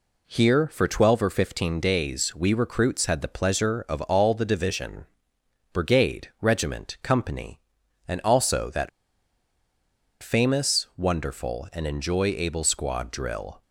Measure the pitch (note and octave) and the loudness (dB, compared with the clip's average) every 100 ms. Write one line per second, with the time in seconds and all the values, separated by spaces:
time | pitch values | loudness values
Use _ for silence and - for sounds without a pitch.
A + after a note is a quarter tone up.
0 | _ _ _ - A#2 C3+ D#3 - F2+ - | _ _ _ 2 4 4 0 0 -2 4
1 | A2 A#2 G2 - F#2 - F2 E2 F2+ F#2 | 6 6 2 0 -2 -2 -2 0 0 0
2 | C#2+ C2 - D2+ F#2 A2 A#2 - A#2 - | -2 -4 -6 0 2 2 0 2 0 0
3 | - D#2+ - - F#2+ G2 G#2+ A#2 - D2+ | -2 -2 -4 -2 0 0 0 -2 -4 -6
4 | - F#2 G#2+ A2 G#2+ G2 F#2 - A#1 G1+ | 0 2 4 2 0 0 0 -4 -8 -12
5 | - _ _ _ _ _ _ F#2 D#2+ B2+ | -20 _ _ _ _ _ _ -6 2 4
6 | F#2 - - _ A2 A2+ D2+ A#1 - - | 4 -2 -16 _ 0 2 -2 -6 -10 -14
7 | - B2+ - C2 A1 - _ _ _ _ | 0 0 0 -8 -10 -16 _ _ _ _
8 | - F2 G#2+ B2+ - C2 A1+ - C2+ _ | -8 -4 2 2 2 -2 -4 -6 -6 _
9 | _ _ _ _ _ _ _ _ _ _ | _ _ _ _ _ _ _ _ _ _
10 | _ _ - A#2 B2 C3+ C#3 - - - | _ _ -2 2 4 2 0 -2 -4 -2
11 | F2+ E2+ C#2+ - B1 A#1+ F2 E2+ D#2 D2 | 0 0 -4 -6 -8 -8 -10 -6 -4 -4
12 | D2 F2+ G2 F#2 E2+ D#2+ D#2 - C#2 B1 | -2 0 0 0 -4 0 -2 -2 -4 -4
13 | B1 - B1 A1 G1+ - _ | -6 -6 -6 -6 -10 -16 _